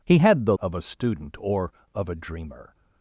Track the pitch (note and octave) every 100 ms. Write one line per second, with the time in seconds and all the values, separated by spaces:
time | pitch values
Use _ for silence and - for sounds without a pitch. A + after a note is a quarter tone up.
0 | - F3 G3 F3 G#2+ G2+ F#2 F2 - -
1 | A#2+ G#2 D2 - G2 G2+ F2+ _ _ -
2 | F2+ E2+ - E2 D#2 C2 - _ _ _